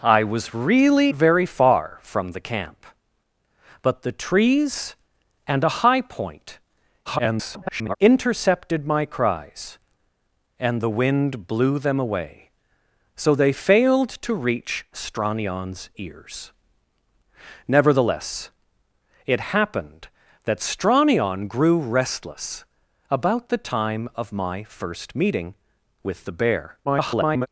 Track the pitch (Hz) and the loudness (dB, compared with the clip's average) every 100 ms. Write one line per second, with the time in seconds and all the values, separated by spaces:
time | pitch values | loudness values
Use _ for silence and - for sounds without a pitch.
0 | 120 110 107 113 - 113 135 254 277 285 | 6 4 4 -4 -4 -4 2 4 4 4
1 | 285 143 160 175 180 - 131 98 78 - | 2 2 4 4 0 2 4 4 0 -16
2 | - 107 90 87 - 110 85 - - _ | -6 -6 -4 -10 -6 -6 -6 -12 -20 _
3 | _ _ _ _ _ _ _ - 127 120 | _ _ _ _ _ _ _ -2 -2 -2
4 | 135 - - 185 226 277 294 - - - | -6 -8 0 2 4 2 0 -6 -12 -16
5 | _ _ _ _ - 143 160 - 240 262 | _ _ _ _ -2 0 0 4 2 2
6 | - - 95 73 - - _ _ _ _ | -2 -8 -10 -10 -20 -20 _ _ _ _
7 | - 139 120 113 - - - - 110 98 | -8 -2 0 -2 -6 -10 -10 -8 -6 4
8 | 202 262 254 214 - 180 - 160 143 151 | 6 6 2 0 0 0 -2 -4 -2 -2
9 | 147 - 113 82 73 - - - _ _ | -2 0 0 0 -8 -18 -18 -20 _ _
10 | _ _ _ _ _ _ 123 120 113 107 | _ _ _ _ _ _ -2 0 -2 0
11 | 127 139 143 127 87 113 131 143 143 135 | 0 2 0 -4 -6 0 0 0 -2 -2
12 | 120 98 76 - _ _ _ _ _ _ | -2 -4 -6 -14 _ _ _ _ _ _
13 | _ - 156 143 139 135 - 208 262 262 | _ -2 0 4 2 2 4 4 6 2
14 | 254 - - 208 123 120 - - - - | 0 -6 -6 -2 -2 -2 -4 -10 -10 -14
15 | - - 107 110 101 92 92 90 - - | -10 -4 -2 -2 -4 -6 -8 -10 -14 -14
16 | 90 80 - - - _ _ _ _ _ | -14 -14 -18 -18 -18 _ _ _ _ _
17 | _ _ _ _ - - - 139 143 135 | _ _ _ _ -20 -16 2 4 6 4
18 | 117 76 - - - _ _ _ _ _ | 2 0 -8 -12 -14 _ _ _ _ _
19 | _ _ - 123 - 208 208 - 73 80 | _ _ -2 -2 0 0 0 -4 -8 -20
20 | - _ _ _ - 107 - - 190 262 | -20 _ _ _ -4 -4 -4 -2 2 4
21 | 302 202 101 95 101 117 160 170 127 123 | 4 2 0 -2 -6 2 2 2 2 0
22 | 123 - - - - - - _ _ _ | 0 -6 -12 -12 -14 -14 -18 _ _ _
23 | _ 135 175 240 - 240 - 117 110 110 | _ -2 0 -2 -4 -6 -4 -2 -2 -4
24 | 113 - 113 101 92 92 107 - 90 82 | -6 -8 -8 -6 -6 -6 -12 -10 -10 -10
25 | - 123 202 120 85 - _ _ _ _ | -10 -4 -2 -2 -8 -14 _ _ _ _
26 | 98 87 - 85 117 95 73 - 139 139 | -8 -8 -10 -2 0 0 -4 -8 -2 -2
27 | - 110 156 151 120 | 0 0 0 0 -2